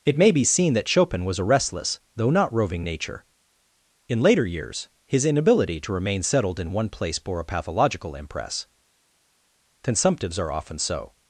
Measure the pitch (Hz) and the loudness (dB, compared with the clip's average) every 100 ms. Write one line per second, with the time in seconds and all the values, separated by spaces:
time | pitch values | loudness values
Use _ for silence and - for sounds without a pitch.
0 | - 139 208 160 117 - 180 113 - 180 | 0 6 6 6 2 2 2 2 2 2
1 | 175 90 90 92 95 139 - 82 - - | 2 0 -2 -2 2 2 2 -6 -6 -8
2 | _ 110 113 175 185 113 101 87 85 80 | _ -2 0 2 0 0 0 -2 -4 -6
3 | - - _ _ _ _ _ _ _ _ | -8 -10 _ _ _ _ _ _ _ _
4 | - 117 165 226 101 85 62 - - _ | -4 2 4 4 0 -4 -8 -12 -14 _
5 | _ 139 147 147 156 240 92 82 - 92 | _ 0 2 2 4 4 2 -4 -4 -2
6 | 98 98 - 139 98 90 85 98 110 - | -2 -2 0 0 0 -4 -4 -4 -4 -4
7 | 87 - - 85 82 87 85 87 143 - | -6 -6 -6 -6 -4 -6 -4 0 0 0
8 | 85 71 73 - 52 - - _ _ _ | -10 -12 -10 -10 -8 -10 -10 _ _ _
9 | _ _ _ _ _ _ _ _ - 110 | _ _ _ _ _ _ _ _ -4 2
10 | 190 165 90 85 82 73 - 78 - 80 | 2 0 -4 -4 -4 -4 -6 -8 -6 -6
11 | 52 _ | -8 _